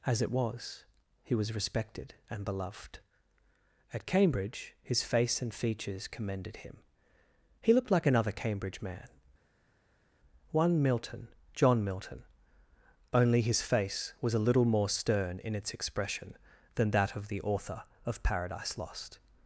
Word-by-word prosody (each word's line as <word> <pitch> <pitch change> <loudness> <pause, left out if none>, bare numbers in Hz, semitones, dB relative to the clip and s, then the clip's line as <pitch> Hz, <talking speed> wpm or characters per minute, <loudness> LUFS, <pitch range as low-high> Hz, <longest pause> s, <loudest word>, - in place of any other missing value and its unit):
As 125 -4 +2
it - - 0
was 125 -2 -3 0.4
he - - 0
was 110 0 -1
respected 110 +1 -4
and 105 -4 -7
beloved. 95 0 -7 0.9
At - - -7
Cambridge 155 - +2
his 125 -1 +1
face 120 0 +2
and 115 -3 -5
features 105 -4 -4
commended 95 -4 -7
him: - - -15 0.8
he 225 - +6
looked 245 -1 +4
like 170 -5 +4
another 115 -6 +4
Cambridge 100 -2 -5
man, 95 +4 -9 1.4
one 165 0 +4
Milton 120 -2 0 0.3
John 125 -6 +5
Milton 95 0 -6 0.9
only 120 -1 +6
his 115 -1 +2
face 100 -1 0
was 120 -1 0
a 110 -1 +2
little 125 0 +6
more 105 -3 +3
stern 100 -3 0
in 110 -2 -4
its 100 - -4
expression - - -4 0.4
than 110 -3 +2
that 100 -1 +3
of 105 0 -7
the 100 -2 -5
author 100 -1 -3 0.2
of - - -5
"Paradise 90 +1 -3
Lost." - - -9
110 Hz, 140 wpm, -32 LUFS, 100-120 Hz, 1.4 s, he